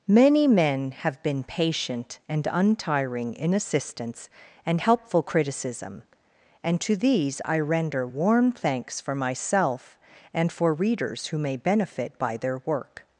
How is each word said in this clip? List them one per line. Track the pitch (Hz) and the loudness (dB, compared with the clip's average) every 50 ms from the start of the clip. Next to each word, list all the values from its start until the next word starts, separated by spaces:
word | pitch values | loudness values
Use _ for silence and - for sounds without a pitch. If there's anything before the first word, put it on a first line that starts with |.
| _ | _
Many | - 202 226 254 285 294 302 302 | 6 8 8 8 8 6 6 6
men | 285 226 185 160 147 139 135 135 135 | 6 6 6 4 2 2 0 -2 -6
have | 127 - - 165 139 - | -6 -2 -4 -4 -4 -2
been | - 151 139 135 127 | -4 -2 -2 -2 -4
patient | - - - 165 165 156 - - - 127 120 120 _ - - _ | -6 -2 0 0 0 0 -2 -4 -4 -6 -6 -6 _ -14 -18 _
and | - 156 151 147 - | -4 -2 -2 -2 0
untiring | - 175 190 208 220 - - 170 151 143 135 127 123 120 120 120 110 | 0 2 4 4 2 2 0 -2 0 0 0 -2 -4 -4 -6 -6 -6
in | - 143 165 185 | -4 -2 0 0
assistance | 208 - - - 143 - - - - 120 117 117 - - - _ - - - - - _ | 0 -2 -2 -2 -2 -2 -4 -10 -8 -8 -8 -8 -12 -18 -20 _ -20 -20 -20 -20 -10 _
and | 165 170 165 | -2 -2 0
helpful | - 226 233 233 - - - 170 | 2 2 2 2 0 0 0 0
criticism, | 151 - - 165 147 139 135 - - 131 120 - - 95 98 101 - _ _ _ _ _ _ _ _ _ _ _ - | 0 2 0 0 0 0 -4 -6 -8 -8 -8 -8 -12 -12 -12 -14 -18 _ _ _ _ _ _ _ _ _ _ _ -4
and | 165 175 165 | -2 -2 -2
to | - - 214 | 0 -2 -2
these | 185 226 269 269 196 143 139 135 - - | 0 2 2 2 2 2 0 -4 -6 -6
I | - 160 160 | -2 -2 0
render | 151 143 165 165 160 156 143 135 127 | 0 0 0 0 0 -2 -2 -4 -4
warm | 123 120 139 165 208 226 240 247 254 | -4 -4 0 2 4 4 4 4 2
thanks | 240 - - 156 135 127 117 - - - | 0 0 -2 0 0 -2 -4 -8 -12 -10
for | - - 139 | -6 -6 -4
myself | 139 131 127 127 - - - - 196 180 139 123 123 - - - _ _ - - - - - | -2 -2 -2 -4 -4 -4 0 0 2 2 2 -2 -4 -10 -20 -20 _ _ -20 -20 -20 -20 -6
and | - 165 170 170 | -2 0 0 0
for | - - 170 165 | 0 0 0 0
readers | 156 147 190 220 233 185 135 113 - - - - | 0 0 0 0 0 -2 -4 -6 -6 -10 -8 -6
who | 160 151 | -4 -4
may | 151 139 135 | -4 -4 -6
benefit | 123 _ 175 202 220 190 - - - 120 - _ | -2 _ 0 2 2 0 -2 -4 -6 -6 -6 _
by | _ 131 117 113 | _ -4 -2 -2
their | 110 - 131 131 127 _ | -2 -4 -4 -4 -4 _
work. | 160 156 127 - _ _ - - _ _ | -4 -4 -4 -4 _ _ -20 -20 _ _